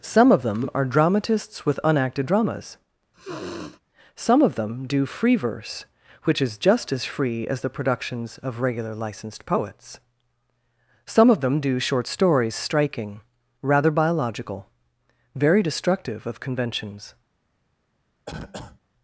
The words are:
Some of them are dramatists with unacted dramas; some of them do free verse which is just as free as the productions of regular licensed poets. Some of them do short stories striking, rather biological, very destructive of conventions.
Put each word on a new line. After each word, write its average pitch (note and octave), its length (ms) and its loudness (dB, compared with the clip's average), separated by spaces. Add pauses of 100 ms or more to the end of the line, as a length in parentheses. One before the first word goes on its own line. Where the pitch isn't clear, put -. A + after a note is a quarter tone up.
Some A#3+ 300 6
of C#3+ 120 6
them A#2 320 -2
are C3+ 120 0
dramatists F3+ 800 0
with C#3+ 180 0
unacted C#3 420 2
dramas; F3 520 -2 (1400)
some C4 260 4
of F3+ 140 4
them A2+ 300 -4
do C#3 200 2
free A#3+ 300 2
verse A#2 500 -6 (380)
which D3+ 180 0
is A2+ 160 -2
just G#3+ 340 2
as B2+ 140 -4
free A#2 420 -4
as C3+ 140 -4
the C3 80 -4
productions B2 720 -4
of A#2+ 200 -8
regular A2+ 340 -4
licensed G#2+ 520 -10
poets. - 540 -6 (1040)
Some - 240 6
of F#3+ 100 4
them C3+ 220 0
do C3 180 0
short B2+ 280 -2
stories C3+ 480 2
striking, A#2 640 -2 (420)
rather C#3+ 300 2
biological, D3 760 -2 (680)
very D#3 260 4
destructive D#3 640 -4
of A#2 160 -8
conventions. A#2 720 -6 (1900)